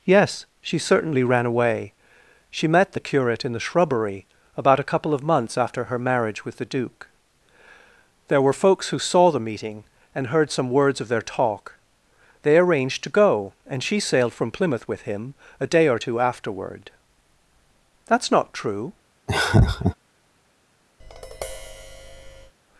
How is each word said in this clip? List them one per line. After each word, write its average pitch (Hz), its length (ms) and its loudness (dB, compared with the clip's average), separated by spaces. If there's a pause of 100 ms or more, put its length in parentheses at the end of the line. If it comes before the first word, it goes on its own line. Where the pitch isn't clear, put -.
'Yes, 185 420 2 (160)
she - 160 -6
certainly 156 460 0
ran 123 220 2
away. 117 480 -2 (560)
She - 180 -4
met 175 260 4
the - 60 -6
curate 123 460 -2
in 120 80 -4
the 113 60 -6
shrubbery 113 680 -2 (320)
about 131 220 4
a 139 100 -8
couple 160 240 -2
of 135 100 -4
months 147 340 0
after 120 280 -4
her 120 140 -4
marriage 120 440 -2
with - 140 -12
the 127 80 -8
Duke. - 420 -6 (1200)
There 143 140 4
were 135 120 4
folks - 360 2
who 143 100 -4
saw 180 320 4
the 135 80 -2
meeting 110 440 -8 (320)
and 135 120 -4
heard 151 240 2
some 135 180 -2
words 139 320 2
of 113 60 -8
their 113 140 0
talk. - 560 -4 (680)
They 147 140 4
arranged 156 460 2
to - 60 -10
go, 135 440 2 (140)
and 131 160 -6
she 208 160 -2
sailed 123 340 0
from 117 180 -4
Plymouth 147 360 -4
with - 160 -8
him 113 320 -8 (240)
a 139 80 -4
day 165 200 4
or 117 120 2
two 117 220 -4
afterward.' 98 720 -6 (1160)
'That's - 240 0
not 175 220 0
true.' 110 400 -8 (3750)